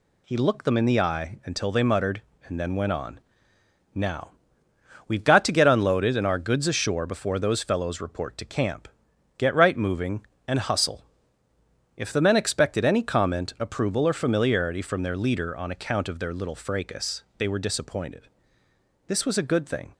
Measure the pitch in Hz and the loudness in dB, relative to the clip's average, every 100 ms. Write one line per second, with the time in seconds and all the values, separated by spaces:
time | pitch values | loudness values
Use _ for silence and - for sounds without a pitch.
0 | _ _ _ 120 147 208 - 117 117 120 | _ _ _ 0 0 0 0 2 4 4
1 | 90 80 82 101 - 90 101 110 120 104 | 2 0 -6 -10 -10 -4 0 2 2 2
2 | 95 101 _ _ - 85 85 95 101 78 | 2 -4 _ _ -8 -4 -2 0 0 -2
3 | 62 - _ _ _ _ _ _ _ 98 | -6 -14 _ _ _ _ _ _ _ -4
4 | 98 78 - _ _ _ _ _ _ - | -4 -4 -12 _ _ _ _ _ _ -20
5 | - 110 120 175 - 160 147 120 98 92 | -4 0 6 6 6 4 6 6 4 2
6 | 104 123 98 92 87 135 151 - - 82 | 2 0 0 -2 0 0 0 -2 -2 -2
7 | 85 95 98 95 101 117 - 90 87 87 | -4 -6 -4 -2 0 -2 -2 -2 -2 -6
8 | 82 - 76 - - - 113 62 - _ | -10 -8 -8 -8 -8 -2 -2 -4 -16 _
9 | _ _ _ - 127 156 175 117 101 87 | _ _ _ -2 0 6 4 4 0 0
10 | 90 104 _ _ - 131 - 104 - - | -2 -6 _ _ -4 -2 0 0 -2 -4
11 | _ _ _ _ _ _ _ _ _ - | _ _ _ _ _ _ _ _ _ -12
12 | 127 147 175 220 - - 151 113 120 220 | -4 2 4 4 0 0 2 4 2 2
13 | 233 120 95 87 90 - 113 - 107 104 | 2 2 2 0 -4 -8 -8 -2 -2 0
14 | 156 156 139 107 123 104 87 87 - 95 | 0 0 0 2 2 2 0 -4 -4 -4
15 | 90 90 123 107 85 71 90 90 - 110 | -2 -2 -2 -2 -4 -6 -8 -8 -4 -2
16 | 95 82 87 87 90 78 - 98 - - | -2 -6 -6 -6 -8 -8 -6 -6 -6 -8
17 | - - _ _ 101 98 98 - - 101 | -8 -10 _ _ -2 -2 -4 -6 -6 -8
18 | 82 - _ _ _ _ _ _ _ _ | -8 -12 _ _ _ _ _ _ _ _
19 | _ 202 277 208 139 170 143 - - | _ -4 -2 -2 0 0 0 -8 -8